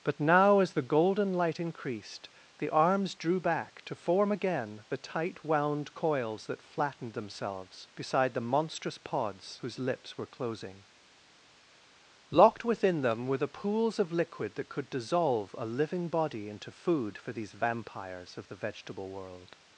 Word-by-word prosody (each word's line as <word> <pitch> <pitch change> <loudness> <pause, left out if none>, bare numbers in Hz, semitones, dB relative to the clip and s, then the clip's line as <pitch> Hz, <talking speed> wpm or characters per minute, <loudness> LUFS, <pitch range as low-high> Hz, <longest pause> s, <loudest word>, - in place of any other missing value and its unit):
But 150 - -2
now, 185 +6 +8
as 185 -4 +3
the - - +1
golden 190 +8 +3
light 175 -2 +1
increased, 150 - -7 0.3
the - - -3
arms 180 +4 +4
drew 175 +3 0
back 170 -2 -2
to 145 - -8
form 185 +8 +2
again 150 - -2
the 135 - -3
tight 165 +5 -5
wound 150 -1 0
coils 130 -10 -2
that - - -7
flattened 135 -6 -4
themselves 100 -4 -9
beside 130 -1 +1
the 130 - -2
monstrous 150 +6 -1
pods - - -5
whose - - -8
lips - - -4
were - - -7
closing. 100 -4 -8 1.5
Locked 210 +9 +9
within 200 -8 +2
them 120 -1 0
were 135 0 0
the 145 - 0
pools 215 +4 -1
of 180 -5 +1
liquid 170 -1 -2
that - - -7
could 145 -3 -7
dissolve 135 - 0
a 115 - -5
living 155 +9 -2
body 150 -11 -2
into 105 -1 -12
food 135 - -1
for - - -10
these 110 -5 -9
vampires 100 -5 -5
of - - -12
the - - -13
vegetable 95 - -9
world. 95 -2 -14
145 Hz, 160 wpm, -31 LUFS, 115-175 Hz, 1.5 s, Locked